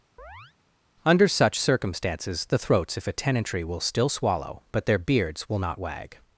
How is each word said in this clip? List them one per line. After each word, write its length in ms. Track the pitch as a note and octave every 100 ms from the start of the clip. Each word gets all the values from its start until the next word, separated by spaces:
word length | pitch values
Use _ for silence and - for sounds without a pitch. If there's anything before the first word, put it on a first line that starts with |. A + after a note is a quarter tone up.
| _ - D5 A#5+ C6+ _ _ _ _ _ D#3
Under 220 | F3 G3+
such 320 | - A#2 -
circumstances 840 | - B2+ G2+ F2 F#2 D#2+ - E2+ -
the 120 | C3
throats 400 | - A2+ E2 -
if 80 | G2+
a 60 |
tenantry 520 | - C#3+ B2+ G#2+ F#2
will 160 | E2 E2+
still 300 | - - A#2+
swallow, 540 | - G#2+ F2 C#2 - _
but 140 | A2 -
their 120 | G2+
beards 500 | E2+ C3 E2+ D#2 -
will 120 | G#2+
not 220 | F2 D#2+
wag. 400 | E2+ D2 - - _